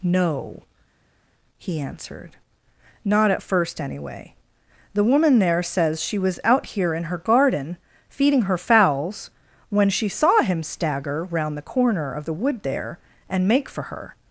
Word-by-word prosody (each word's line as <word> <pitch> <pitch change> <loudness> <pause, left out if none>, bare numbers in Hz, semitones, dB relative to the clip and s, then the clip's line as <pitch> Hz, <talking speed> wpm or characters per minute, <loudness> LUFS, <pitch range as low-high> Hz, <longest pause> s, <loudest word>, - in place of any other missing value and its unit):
"No," 175 -5 -1 0.9
he 170 -4 -6
answered. 140 - -10 0.7
"Not 210 0 +3
at - - 0
first 175 -4 -2
anyway. 70 - -9 0.6
The 205 0 +2
woman 275 +2 +5
there 175 -3 +2
says 165 -3 -1
she 205 - -2
was 185 -2 -1
out 250 +4 +3
here 180 -6 -1
in 165 +1 -4
her 175 +1 -4
garden, 185 - +2 0.3
feeding 280 -3 +2
her 190 -2 0
fowls, 180 -3 +2 0.4
when 205 -2 +3
she 205 +2 0
saw 345 - +4
him 180 -7 -1
stagger 150 0 -4
round 155 -4 -3
the - - -7
corner 195 - -1
of 150 +1 -8
the 160 - -4
wood 240 - -3
there, 135 +5 -5 0.3
and 185 0 0
make 260 +6 +2
for - - -8
her. - - -12
185 Hz, 155 wpm, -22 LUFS, 160-215 Hz, 0.9 s, woman